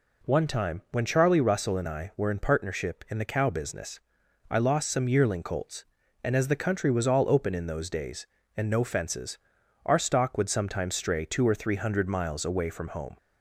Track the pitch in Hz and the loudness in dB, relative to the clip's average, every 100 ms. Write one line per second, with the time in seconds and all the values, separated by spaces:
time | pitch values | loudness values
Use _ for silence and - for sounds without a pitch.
0 | _ _ - 143 156 123 92 85 _ 120 | _ _ 0 2 2 0 -2 -4 _ -2
1 | 117 160 175 175 117 101 - 92 85 76 | 2 4 6 6 4 2 0 -2 -2 -6
2 | 92 - 104 101 - 143 98 - 92 - | -8 -2 -2 0 2 2 0 -4 -6 -6
3 | - 110 110 135 135 82 71 - - - | -8 -6 -2 0 0 -2 -8 -10 -14 -16
4 | _ _ _ _ - 113 123 147 - - | _ _ _ _ -4 0 2 2 0 -2
5 | 127 135 127 90 - 80 - - _ _ | 2 4 4 2 -4 -6 -6 -14 _ _
6 | _ _ - 127 131 143 - 190 147 117 | _ _ 0 0 2 0 0 0 2 2
7 | 127 131 - 139 98 90 85 80 85 80 | 4 4 4 2 2 -2 -4 -4 -4 -4
8 | 65 - - _ _ - 107 110 120 98 | -6 -10 -16 _ _ -6 0 0 0 -2
9 | 80 64 62 - _ _ _ _ - 165 | -2 -6 -8 -14 _ _ _ _ 0 2
10 | - 131 123 - 101 110 101 98 90 - | 4 2 2 0 0 0 -2 -2 -4 -4
11 | - 82 82 - 120 104 113 98 110 101 | -2 -2 -2 2 2 2 0 -2 0 0
12 | 92 95 82 76 87 92 82 - 82 87 | 0 0 -2 -2 -2 0 -2 -4 -8 -8
13 | 67 - _ _ | -10 -14 _ _